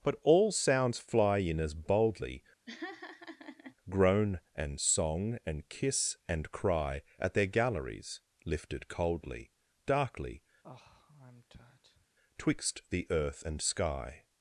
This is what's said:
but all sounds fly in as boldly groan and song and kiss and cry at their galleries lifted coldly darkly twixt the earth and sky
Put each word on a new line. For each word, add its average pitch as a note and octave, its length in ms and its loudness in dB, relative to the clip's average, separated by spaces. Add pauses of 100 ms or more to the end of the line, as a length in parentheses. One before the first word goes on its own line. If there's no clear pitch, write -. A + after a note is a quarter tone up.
but D3 200 0
all F#3 280 8
sounds C3 480 2
fly G#2 380 4
in E2 220 0
as D#2 160 -2
boldly D#2+ 680 0 (1500)
groan F#2+ 500 4 (140)
and D2 260 -4
song F#2 680 0
and D2+ 240 -6
kiss - 480 -2 (100)
and D#2+ 240 -2
cry D2+ 500 0 (160)
at F#2+ 160 -2
their G2+ 120 4
galleries F#2 720 -2 (240)
lifted D2 460 -4
coldly D2+ 600 -2 (360)
darkly B2+ 560 -2 (2000)
twixt - 520 -2
the F2+ 220 -2
earth D2 360 0
and D2+ 160 -4
sky C#2 640 -4 (140)